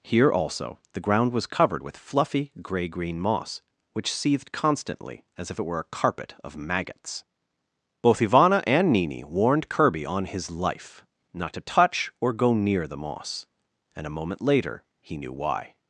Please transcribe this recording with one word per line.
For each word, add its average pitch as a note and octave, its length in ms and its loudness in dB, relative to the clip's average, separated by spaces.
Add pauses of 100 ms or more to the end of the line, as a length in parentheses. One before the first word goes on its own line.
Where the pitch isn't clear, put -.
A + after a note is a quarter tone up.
Here A#2+ 280 4
also, D2+ 480 -4 (140)
the G2 60 -6
ground G#2+ 320 2
was A#2+ 160 -2
covered E2+ 360 2
with C#2 160 -12
fluffy, C#3 540 -2 (100)
grey F2+ 280 -4
green E2+ 300 -4
moss G2+ 420 -2 (320)
which - 200 -6
seethed - 400 -2
constantly - 720 -4 (120)
as F2+ 140 -8
if F#2 80 -6
it G2+ 60 -2
were E2 140 -2
a - 180 -10
carpet - 380 -2 (100)
of C#2+ 100 -12
maggots. F2+ 720 -6 (760)
Both A#2 180 6
Ivana D3+ 460 6
and D#3 260 4
Nini D2 320 0
warned A2 420 2
Kirby F2 380 2
on F#2 220 -4
his F2 240 -8
life E2+ 520 -6 (300)
not F2 220 -8
to - 80 -10
touch - 500 2 (100)
or A#2+ 120 2
go A#2+ 200 2
near G2+ 340 2
the C#2 100 -8
moss, - 500 -10 (480)
and D#2 120 -8
a D2+ 100 -6
moment E2 260 -6
later B2 400 0 (180)
he - 160 -10
knew C2+ 160 -10
why. C2+ 440 -4 (140)